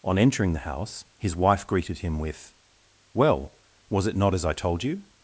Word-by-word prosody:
On 95 0 +1
entering 105 -5 +5
the 80 - -5
house, - - -7
his 90 -5 -3
wife 100 +2 +4
greeted 90 -4 -1
him 80 0 -4
with: 75 -1 -8 0.6
"Well, - - +3 0.4
was 100 +1 +1
it 110 - -1
not 100 0 +3
as 90 - 0
I - - +1
told 85 -1 -2
you?" 175 +9 -3
95 Hz, 195 wpm, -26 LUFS, 85-100 Hz, 0.6 s, entering